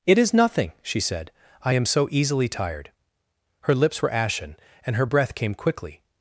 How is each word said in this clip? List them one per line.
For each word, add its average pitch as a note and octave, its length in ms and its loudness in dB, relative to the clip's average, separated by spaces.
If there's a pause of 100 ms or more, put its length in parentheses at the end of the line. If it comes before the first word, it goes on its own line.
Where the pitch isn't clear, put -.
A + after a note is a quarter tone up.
"It F#3+ 100 6
is A#3 160 2
nothing," A3+ 380 2 (100)
she - 180 -6
said; E2 300 -6 (320)
"I B2+ 120 0
am B2+ 120 2
so C#3+ 260 2
easily C#3+ 380 0
tired." E2 420 -6 (760)
Her C#3 120 2
lips D3 260 0
were C#3+ 100 -2
ashen, A2 440 -4 (300)
and A#2 100 -2
her C3 100 0
breath C3 300 0
came G#2 220 -4
quickly. - 480 -6 (180)